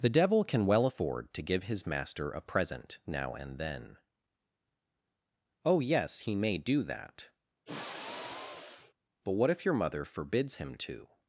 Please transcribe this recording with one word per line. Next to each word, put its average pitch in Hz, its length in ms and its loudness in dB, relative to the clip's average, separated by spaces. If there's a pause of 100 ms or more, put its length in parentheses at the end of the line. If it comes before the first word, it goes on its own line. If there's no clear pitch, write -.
The 123 80 4
devil 190 340 6
can 110 220 2
well 110 220 6
afford 65 480 -2
to 87 80 -6
give 92 220 2
his 104 220 -4
master 73 440 -2
a 80 100 -6
present - 680 -2
now 67 280 -4
and 67 240 -10
then." 67 400 -6 (1700)
"Oh, 170 140 6
yes, 127 400 0
he 110 140 -2
may 101 220 2
do 123 280 2
that, - 440 -10 (2000)
but 98 80 -2
what 113 180 4
if 175 140 -2
your 190 80 4
mother 78 320 2
forbids 104 520 -2
him 67 200 -8
to?" - 320 -10 (200)